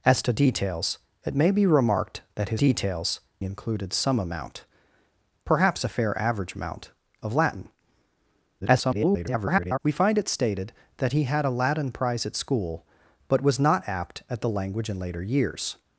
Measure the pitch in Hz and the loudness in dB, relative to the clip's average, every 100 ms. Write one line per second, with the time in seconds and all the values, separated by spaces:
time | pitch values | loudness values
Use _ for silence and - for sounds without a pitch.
0 | 127 123 - 110 139 - 98 85 - - | 4 2 0 2 2 2 -4 -2 -6 -8
1 | _ _ - 139 165 202 196 151 117 101 | _ _ -4 2 2 4 6 6 4 2
2 | - - _ - 101 110 139 - 98 85 | -2 -10 _ -6 -4 2 2 2 -2 -2
3 | 85 - _ _ 95 98 - 107 95 - | -6 -8 _ _ -8 -6 -4 -4 -4 -2
4 | 135 123 90 85 57 - - _ _ _ | 0 0 -2 -6 -8 -14 -20 _ _ _
5 | _ _ _ _ - 151 185 - 120 - | _ _ _ _ 0 2 4 2 -4 0
6 | 110 - 113 110 90 - 85 87 - _ | 0 0 0 0 -4 -6 -8 -8 -14 _
7 | _ _ 110 127 160 98 - _ _ _ | _ _ -4 0 0 -2 -14 _ _ _
8 | _ _ _ _ _ _ 98 127 131 123 | _ _ _ _ _ _ 2 4 4 0
9 | 170 196 - 123 104 185 113 123 151 - | 2 0 0 -2 0 0 0 -2 -2 2
10 | 196 214 202 - 117 95 98 - _ _ | 2 2 -2 -2 0 0 -6 -12 _ _
11 | - 147 127 151 143 123 131 151 139 - | 0 0 0 0 0 0 0 0 -4 -2
12 | 123 120 107 - - 131 87 80 _ _ | -2 -2 -4 -8 -2 -2 -2 -8 _ _
13 | _ _ _ 135 139 127 147 185 - 92 | _ _ _ 2 2 4 2 2 0 -4
14 | 90 - _ 120 120 104 95 101 107 95 | -6 -10 _ -4 -2 0 -2 -4 -4 -4
15 | 90 87 95 139 95 - - - _ | -6 -6 -2 0 0 -2 -10 -12 _